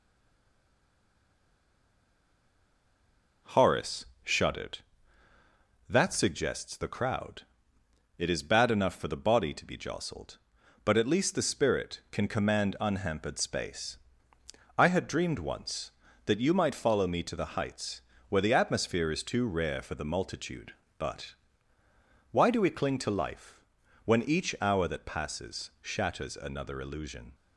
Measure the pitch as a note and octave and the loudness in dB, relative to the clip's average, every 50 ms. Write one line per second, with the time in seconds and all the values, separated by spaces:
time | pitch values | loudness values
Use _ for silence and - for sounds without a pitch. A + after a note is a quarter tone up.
0 | _ _ _ _ _ _ _ _ _ _ _ _ _ _ _ _ _ _ _ _ | _ _ _ _ _ _ _ _ _ _ _ _ _ _ _ _ _ _ _ _
1 | _ _ _ _ _ _ _ _ _ _ _ _ _ _ _ _ _ _ _ _ | _ _ _ _ _ _ _ _ _ _ _ _ _ _ _ _ _ _ _ _
2 | _ _ _ _ _ _ _ _ _ _ _ _ _ _ _ _ _ _ _ _ | _ _ _ _ _ _ _ _ _ _ _ _ _ _ _ _ _ _ _ _
3 | _ _ _ _ _ _ _ _ _ - - C3 B2+ G2 C#2+ A#1 - - - - | _ _ _ _ _ _ _ _ _ 2 6 6 6 8 6 2 -2 -6 -10 -10
4 | - - - _ _ - - - F#2+ D#2 - - G1+ - - - _ _ _ _ | -12 -16 -20 _ _ -2 0 2 2 2 0 -2 -10 -12 -14 -18 _ _ _ _
5 | _ _ _ _ _ _ _ _ _ _ _ _ _ _ _ _ _ - F2+ B2 | _ _ _ _ _ _ _ _ _ _ _ _ _ _ _ _ _ 2 4 4
6 | E3+ F#3+ - - - G2 D2+ - E2 C#2 A#1 - - - - - E2+ D#2 - - | 4 4 2 0 0 0 0 0 -4 -4 -4 -6 -10 -12 -8 -8 -8 -8 -4 -4
7 | A#2 C3 G2 - - - - - - _ _ _ _ _ _ _ _ _ _ _ | -2 -2 -2 -4 -6 -10 -14 -18 -20 _ _ _ _ _ _ _ _ _ _ _
8 | _ _ _ - F2 E2 F2 D2+ C#2+ D2+ A2 A2+ B2 A#2 A2+ G#2 G2 F2+ - - | _ _ _ -4 0 0 0 -2 2 4 6 6 6 6 4 2 2 0 -2 -4
9 | - D2+ D2 C#2 C#2 G#2 A2+ A#2+ F#2 D2+ C2+ - - - B1+ A#1 - B1 G1+ G1+ | -6 -6 -6 -2 2 4 4 4 2 0 -6 -8 -12 -12 -12 -10 -8 -10 -8 -8
10 | - - - - - - - _ _ _ _ _ _ - _ _ _ G#2+ G#2 A2+ | -10 -12 -12 -14 -16 -18 -20 _ _ _ _ _ _ -20 _ _ _ 4 4 4
11 | A2+ B2+ D#3+ G3 F#3+ - - C3+ - - - - D3 C3 F#2 C2+ - - - - | 4 4 2 2 2 0 -2 -2 -2 -2 0 2 2 2 2 2 -2 -6 -14 -20
12 | _ _ - - G#2+ G2 - G#2+ G2+ G#2 G#2+ G#2 G2+ G2 - - G#2+ G#2 G2 F#2 | _ _ -2 -2 -2 0 0 0 2 2 2 2 2 0 -2 -2 -2 -2 -2 -2
13 | F#2+ E2 D#2 D#2 - D2 D2 - - - - C2 A1+ G#1+ - - - - - - | -2 -4 -6 -4 -8 -8 -6 -6 -6 -4 -4 -6 -6 -6 -10 -12 -12 -12 -14 -16
14 | _ - _ _ _ _ _ _ _ - - _ - _ _ - C#3 F3 F3+ F3 | _ -20 _ _ _ _ _ _ _ -20 -20 _ -20 _ _ 4 6 6 6 2
15 | B2+ A2 - D#3 F3+ F3 D3+ G2 D#2+ C#2 A#1+ G#1 - - - - - - _ _ | 0 0 0 0 0 0 0 -2 -2 -4 -6 -6 -8 -10 -10 -10 -10 -14 _ _
16 | _ - - _ _ - G#2+ G2+ B2 C#3+ F3 G3 E3+ C#3+ A#2+ - - A#2+ A2 G2+ | _ -20 -20 _ _ 0 2 4 4 4 4 4 4 2 0 2 2 2 4 4
17 | F#2+ F2+ F2 F2 E2 - - D#2+ D#2+ - - - C#2+ B1 - - - - - - | 4 2 0 -2 -4 -4 -6 -6 -6 -4 -4 -4 -6 -6 -8 -12 -12 -12 -12 -14
18 | _ _ _ - _ _ G2+ G2 F#2 G#2+ B2 D#3+ G#3 - C3 G2+ - - - F2 | _ _ _ -20 _ _ 0 2 4 6 4 4 4 2 0 -2 -2 -2 0 0
19 | E2 D#2+ D#2 - - - - A#2+ B2 A2+ E2+ E2 E2 D#2 C#2 C2 C2 - - - | 0 0 -2 -4 -4 -2 -2 -2 0 0 0 -2 -2 0 -2 -4 -6 -8 -8 -6
20 | D#2 D2+ E2 F#2 F#2 - - - - - B1+ A#1 G#1+ - - _ _ _ _ _ | -4 -2 -2 -2 -2 -4 -8 -12 -10 -12 -12 -12 -14 -18 -20 _ _ _ _ _
21 | D2+ C#2 - - - - - _ _ _ _ _ _ _ _ _ _ _ _ _ | -6 -6 -6 -8 -14 -18 -18 _ _ _ _ _ _ _ _ _ _ _ _ _
22 | _ _ _ _ _ _ - A#2 D#3+ A#3 A#3+ A#3+ G3 D#3+ - - C#3+ C#3 C3+ B2+ | _ _ _ _ _ _ 2 4 4 4 4 4 2 2 2 0 0 0 0 0
23 | - A2 G#2 F#2 D2 B1 B1+ - - - - - _ _ _ _ _ _ _ _ | 0 0 0 0 -2 -2 -6 -12 -18 -20 -20 -20 _ _ _ _ _ _ _ _
24 | _ - A2+ A#2 - - D#3 F#3 F3 - - - G#2 G2+ G2+ F#2+ F2 D2 D2+ - | _ 4 4 4 4 2 0 0 0 -4 -4 0 0 2 2 2 2 0 -2 -6
25 | _ - - D#2+ D2+ - - - C2+ A#1 - - - - _ _ - - - - | _ -8 -6 -6 -6 -6 -8 -12 -12 -12 -12 -12 -14 -14 _ _ -10 -6 -4 -2
26 | G2+ E2+ - - C#2 B1+ - - - D2 C#2 C#2 C2+ C2+ C#2 C2 C2 C2+ C#2+ D2+ | -2 -2 -2 -4 -8 -8 -8 -10 -8 -8 -8 -6 -8 -8 -8 -8 -8 -8 -8 -8
27 | D2+ C#2+ - B1 A#1 A#1+ - _ _ _ _ | -8 -8 -10 -14 -16 -18 -20 _ _ _ _